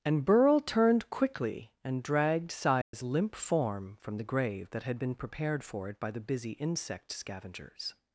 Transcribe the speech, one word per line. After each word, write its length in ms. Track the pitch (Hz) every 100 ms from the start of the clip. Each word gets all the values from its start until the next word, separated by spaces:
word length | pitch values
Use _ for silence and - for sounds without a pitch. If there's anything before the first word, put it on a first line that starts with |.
And 220 | 151 151
Burl 340 | 135 220 269 294
turned 520 | 294 220 226 233 -
quickly 640 | - 262 - 117 - 113 _
and 180 | 135 127
dragged 520 | 123 147 151 165 170
Saya's 500 | - 156 131 - -
limp 320 | 123 147 214
form 640 | - - 165 120 101 95 101
from 180 | - 104
the 120 | 107
grave 400 | 131 123 98 92
that 140 | 113
had 180 | 120 120
been 160 | 127
prepared 480 | 123 120 - 156 147
for 240 | - 104 95
it 140 | 101
by 100 | 104
the 80 | 110
busy 320 | 110 131 113
insect 640 | 104 151 170 - 92 _
scavengers. 840 | - - 95 95 87 76 - - - _